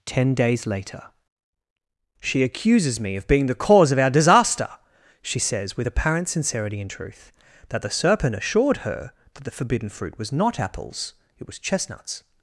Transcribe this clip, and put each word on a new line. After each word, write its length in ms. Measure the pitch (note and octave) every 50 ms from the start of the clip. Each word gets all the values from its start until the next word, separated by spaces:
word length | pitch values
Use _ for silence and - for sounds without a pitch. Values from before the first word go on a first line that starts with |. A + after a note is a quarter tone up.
| _
Ten 280 | - - C3 B2+ C3+ C3
Days 320 | B2 B2 A#2+ B2 A#2+ -
Later 400 | A2 G2+ G2 G2 - - - - - _ _ _ _ _ _ _ _ _ _ _ _ _ _ _ _ _ _ _ _ _ _
She 240 | - - - C3+ C3
accuses 560 | B2+ - - - A3 A#3 A#3 E3+ C#3 A#2 A2+
me 160 | A2 G2 F#2+
of 120 | F#2+ -
being 180 | - C#3+ C#3+ C#3
the 100 | B2+ B2
cause 360 | - - - G#3 G3+ E3+ C3
of 80 | C#3 C3
our 100 | C3 C3
disaster! 600 | B2 D#3 D#3 E3+ F#3+ A#3+ A#3 - - - - - - _ _ _ _ _ _ _ _ _
She 180 | - - - -
says, 380 | - - B2 G2+ G2+ G2 -
with 100 | - A#2+
apparent 420 | A#2+ - - - D#3 D#3+ E3+ F3+ -
sincerity 520 | - E3 C#3+ - - A2+ G#2+ G#2 G#2 G2+
and 100 | G2+ G2
truth, 440 | - - F2+ G2 - - - - _ _ _ _ _ - - _
that 120 | - A2
the 80 | - G#2
Serpent 460 | - - - E3+ G#3+ G#3+ - C3 G#2+
assured 420 | G2 - - - G#3 C4 C#4+ B3+ -
her 340 | - A2 - - - - _ _ _ _ _
that 100 | - C#3
the 60 | -
forbidden 380 | - - C#3 A#2+ C3 A2 G#2+ G2+
fruit 280 | - - G2+ D#2+ -
was 160 | - G#2+ G#2
not 280 | C3+ D3 G3+ A#3 - -
apples, 540 | G#2+ F#2 - - G#1 A#1+ - - - - _ _ _ _ _ _
it 80 | -
was 120 | - - -
chestnuts. 640 | - - G3 F#3 - - - - _ - - - _ _ _ _